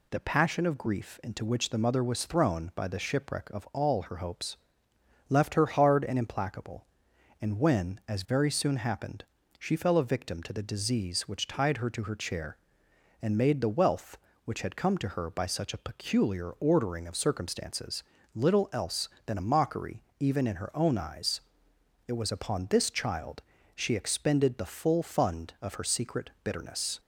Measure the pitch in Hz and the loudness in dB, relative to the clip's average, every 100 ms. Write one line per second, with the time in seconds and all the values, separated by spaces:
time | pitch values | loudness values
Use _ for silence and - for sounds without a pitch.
0 | _ 104 - 147 165 - 175 139 117 101 | _ -6 0 2 2 2 0 0 -2 -2
1 | - - 131 104 110 117 - 113 117 131 | -4 -10 -10 -4 -2 0 0 2 2 2
2 | 123 117 - 170 131 82 82 - 95 - | 0 -2 0 2 2 2 -4 -4 -4 -4
3 | - 139 139 - - 104 - 135 147 117 | -2 -2 -2 -8 -6 -10 -6 -2 2 0
4 | 87 90 87 87 - - _ _ _ _ | -2 -6 -6 -6 -10 -10 _ _ _ _
5 | _ _ _ 135 156 - 156 - 143 143 | _ _ _ 4 4 4 4 6 6 6
6 | 135 127 113 - 95 - - 87 _ _ | 2 -2 -2 -4 -4 -6 -12 -16 _ _
7 | _ _ _ _ 110 101 160 117 87 98 | _ _ _ _ -4 2 4 4 0 -6
8 | - 101 95 131 147 - 147 135 117 104 | -6 -6 0 2 2 2 0 0 -2 -4
9 | - - - _ _ _ - 165 180 170 | -6 -10 -16 _ _ _ -4 0 4 2
10 | 123 131 - 82 - 98 104 104 107 123 | 2 -2 -2 -8 -6 -6 -4 -4 0 0
11 | 92 87 - 98 - - 143 127 117 117 | 0 -4 -6 -6 -6 0 0 0 -2 -4
12 | 104 107 - 82 76 - _ _ _ _ | -6 -6 -4 -4 -6 -12 _ _ _ _
13 | _ _ 110 104 131 143 117 117 175 85 | _ _ 0 4 4 4 2 4 2 2
14 | - - _ _ - 113 98 - 185 196 | -6 -20 _ _ -8 -4 -4 0 0 0
15 | 98 - 82 - 92 - 104 - - - | -2 -4 -4 -2 -2 -2 -6 -6 -10 -12
16 | - 233 147 92 87 - 147 165 104 85 | 0 2 4 0 -6 -2 4 4 4 -4
17 | 85 - 151 - 90 - - - - - | -6 0 0 0 -6 -6 -6 -8 -8 -10
18 | - _ _ 110 143 202 - 123 87 - | -12 _ _ 2 4 4 2 -2 -4 -4
19 | - - - 101 95 151 143 - 82 - | -6 -10 -6 -4 2 4 4 -2 -8 -12
20 | _ _ 139 139 123 92 101 143 165 110 | _ _ 0 2 0 -2 -6 0 2 2
21 | 73 71 - - _ _ _ _ _ _ | -2 -6 -6 -6 _ _ _ _ _ _
22 | - 120 107 110 - 98 95 226 - - | -8 -4 -2 -4 -2 -2 2 2 2 -4
23 | 117 85 64 - _ _ _ - - 110 | -4 -4 -8 -14 _ _ _ -8 -2 -2
24 | - - 151 147 135 127 92 - 165 165 | -2 -2 2 4 2 2 -8 -2 2 2
25 | - - 113 85 82 _ 101 - 92 - | 0 2 2 0 -10 _ -10 -6 -4 -2
26 | 120 120 - _ - - - - - - | -2 -6 -8 _ -6 -6 -8 -6 -6 -6